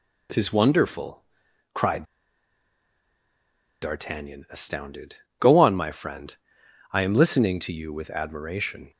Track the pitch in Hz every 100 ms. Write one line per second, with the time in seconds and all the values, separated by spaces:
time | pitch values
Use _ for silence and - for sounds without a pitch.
0 | _ _ _ - 101 107 117 165 113 -
1 | 71 - _ _ _ _ _ - 95 82
2 | 78 _ _ _ _ _ _ _ _ _
3 | _ _ _ _ _ _ _ _ 76 76
4 | - 78 71 71 69 - - 76 69 71
5 | - - _ _ 120 165 139 95 78 -
6 | 73 71 71 - _ _ _ _ _ 98
7 | 95 107 165 - 104 92 - 80 80 76
8 | 78 80 78 78 80 95 - - -